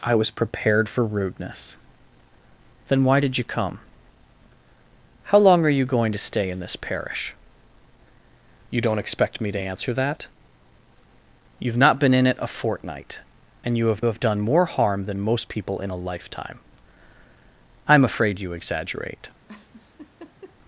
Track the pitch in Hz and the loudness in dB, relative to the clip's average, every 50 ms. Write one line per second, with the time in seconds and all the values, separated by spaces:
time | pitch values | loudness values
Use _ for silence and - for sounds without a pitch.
0 | - 110 120 110 110 - - - 117 110 - - - 110 107 107 110 107 - 127 | 2 2 2 2 2 0 -2 -4 -4 -4 -4 0 2 2 4 4 2 0 0 -2
1 | 117 107 107 101 98 92 90 - 87 82 - - - - - - - - - _ | -2 0 0 -2 -2 -4 -4 -8 -12 -10 -8 -10 -10 -10 -12 -14 -20 -20 -20 _
2 | - _ _ _ - _ _ _ _ - - _ _ - - _ - - 135 135 | -20 _ _ _ -20 _ _ _ _ -20 -20 _ _ -20 -20 _ -4 0 2 2
3 | 135 131 135 139 139 135 131 127 120 - - 117 101 90 - - - - - - | 4 4 4 4 2 0 -2 -4 -6 -4 -4 -4 -4 -4 -6 -10 -18 -20 -20 -20
4 | _ - _ _ _ _ _ _ - - - _ _ _ _ _ _ _ - _ | _ -20 _ _ _ _ _ _ -20 -20 -20 _ _ _ _ _ _ _ -20 _
5 | - _ _ - - - - 208 208 190 180 170 160 151 143 135 131 127 127 120 | -20 _ _ -20 -2 4 4 8 8 8 8 6 6 4 4 2 2 2 2 2
6 | 113 110 107 101 - - - 110 98 92 90 92 87 - - - - - 95 82 | 2 2 0 -2 -4 -2 0 -2 -2 -2 -4 -6 -6 -6 -6 -6 -6 -6 -6 -6
7 | - - - - - - - - - - _ _ _ _ _ - - _ _ _ | -6 -8 -8 -8 -10 -10 -12 -16 -20 -20 _ _ _ _ _ -20 -20 _ _ _
8 | - _ _ - _ _ - _ _ _ - _ - - - 120 117 113 110 107 | -20 _ _ -20 _ _ -20 _ _ _ -20 _ -14 -4 -2 0 0 0 0 0
9 | 101 - - - 113 - - - 113 104 98 98 95 95 95 - - - 117 127 | -2 -2 0 0 0 0 0 -6 -6 -4 -4 -4 -6 -6 -6 -4 -4 -4 -2 -2
10 | 131 139 151 - - - _ _ - _ _ _ _ _ _ _ _ _ _ _ | -2 -2 -4 -6 -10 -14 _ _ -20 _ _ _ _ _ _ _ _ _ _ _
11 | _ _ _ _ _ _ _ _ _ _ _ _ - 123 113 120 135 147 120 139 | _ _ _ _ _ _ _ _ _ _ _ _ -6 -2 2 4 4 4 4 4
12 | 147 131 127 127 127 127 127 - - - - - - 113 101 - - 87 73 69 | 4 4 4 4 4 2 2 0 -6 -8 -8 -6 -4 -4 -4 -4 -8 -10 -10 -10
13 | 67 - - - - _ _ _ _ _ _ _ - 123 120 117 113 113 107 98 | -12 -14 -14 -16 -16 _ _ _ _ _ _ _ -4 -2 0 2 2 2 0 2
14 | 120 117 104 - - 113 104 104 104 110 135 170 180 165 - - 120 104 98 98 | 0 -2 -2 0 0 0 0 0 0 2 2 2 2 2 0 0 2 2 2 -2
15 | 98 101 98 98 101 110 117 117 - _ - 110 95 - 98 - 95 98 92 90 | -4 -4 -4 -2 0 0 -2 -2 -2 _ -8 -6 -4 -4 -6 -6 -4 -6 -6 -6
16 | 90 92 90 87 - - - - - - - - _ - - - - - - _ | -6 -8 -8 -10 -10 -10 -10 -10 -10 -12 -14 -18 _ -20 -20 -20 -20 -20 -20 _
17 | - - - - - _ - _ _ - _ _ _ _ _ _ _ - 151 143 | -20 -20 -20 -20 -20 _ -20 _ _ -20 _ _ _ _ _ _ _ 6 6 6
18 | 131 117 - - 117 104 101 90 98 90 87 85 - - 85 80 82 95 - 50 | 6 4 2 0 0 0 0 -2 -6 -8 -6 -6 -4 -4 -4 -4 -4 -6 -8 -8
19 | - - - _ - - - _ _ _ - - - _ - 220 _ _ _ - | -10 -10 -10 _ -18 -20 -20 _ _ _ -20 -20 -20 _ -20 -20 _ _ _ -20
20 | 311 _ _ _ 339 - _ _ 403 - _ _ _ | -20 _ _ _ -20 -20 _ _ -20 -20 _ _ _